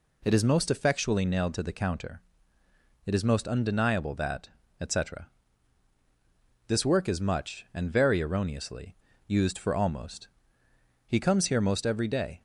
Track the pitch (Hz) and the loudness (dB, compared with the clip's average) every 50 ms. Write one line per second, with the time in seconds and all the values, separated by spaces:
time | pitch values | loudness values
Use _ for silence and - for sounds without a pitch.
0 | _ _ _ _ - 107 104 107 107 123 143 170 165 - 135 - - 143 139 - | _ _ _ _ 0 2 4 4 4 4 4 2 2 0 -4 0 2 0 0 0
1 | - 123 107 98 95 92 90 92 90 87 85 - 85 85 - - 101 92 85 76 | -2 0 0 2 2 2 2 2 0 0 -2 -4 -6 -6 -4 -2 -2 -2 -2 -4
2 | - - - 87 _ _ _ _ _ _ _ _ _ _ _ _ _ _ _ _ | -8 -12 -12 -14 _ _ _ _ _ _ _ _ _ _ _ _ _ _ _ _
3 | _ - 98 98 95 117 117 107 - - - 123 117 110 104 107 110 117 113 95 | _ -2 -2 0 4 4 2 2 2 -2 -2 0 0 0 0 2 2 2 2 0
4 | 73 73 71 - 76 69 69 65 - - _ _ _ _ _ _ 85 - - 92 | -2 -4 -4 -4 -4 -4 -4 -6 -10 -18 _ _ _ _ _ _ -8 -2 -2 -2
5 | 80 - - - 85 - _ _ _ _ _ _ _ _ _ _ _ _ _ _ | -2 -2 -8 -14 -16 -18 _ _ _ _ _ _ _ _ _ _ _ _ _ _
6 | _ _ _ _ _ _ _ _ _ _ _ _ _ - 113 113 - 127 170 190 | _ _ _ _ _ _ _ _ _ _ _ _ _ -2 -2 0 2 2 2 2
7 | 185 - 92 82 98 98 92 76 - - - - - _ - 87 90 87 80 117 | 2 0 -2 0 0 0 0 0 -2 -6 -14 -16 -18 _ -6 -4 -4 0 2 4
8 | 135 139 110 87 80 76 90 98 101 85 71 69 - - - 62 - - - _ | 4 4 4 2 0 0 0 -2 -2 -2 -4 -8 -10 -10 -12 -12 -12 -14 -18 _
9 | _ _ _ _ _ - 101 101 95 92 - - - 104 76 92 101 92 73 65 | _ _ _ _ _ 0 2 4 4 2 0 -2 -2 -2 0 2 0 0 -2 -4
10 | 55 - - - - - _ _ _ _ _ _ _ _ _ _ _ _ _ _ | -10 -12 -14 -18 -20 -20 _ _ _ _ _ _ _ _ _ _ _ _ _ _
11 | _ _ - 113 - 180 196 196 180 - 135 117 104 95 98 - - 117 113 107 | _ _ -2 0 2 2 2 2 2 2 2 2 2 2 0 0 0 -2 -2 -2
12 | 117 110 117 131 95 - 87 - | -2 -2 -2 -4 -4 -6 -8 -14